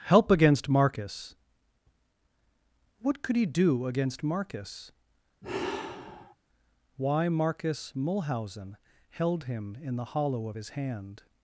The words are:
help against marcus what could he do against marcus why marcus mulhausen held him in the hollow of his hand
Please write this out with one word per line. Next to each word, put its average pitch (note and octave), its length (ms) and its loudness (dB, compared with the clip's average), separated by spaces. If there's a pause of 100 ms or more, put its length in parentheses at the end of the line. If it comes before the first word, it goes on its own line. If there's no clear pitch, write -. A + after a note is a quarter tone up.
help A3 260 8
against D#3 380 6
marcus C3+ 680 0 (1600)
what C#4 220 -2
could A#3 140 -2
he A#3 100 4
do C#3+ 400 2
against C3 380 -2
marcus D3+ 680 -6 (2000)
why D3 320 0
marcus D#3+ 680 -2
mulhausen B2 840 -4 (340)
held E3+ 340 -2
him G#2+ 360 -6
in C3+ 140 -4
the A#2+ 220 -6
hollow C3 320 0
of G#2+ 80 -8
his G#2 160 -10
hand A2 540 -6 (200)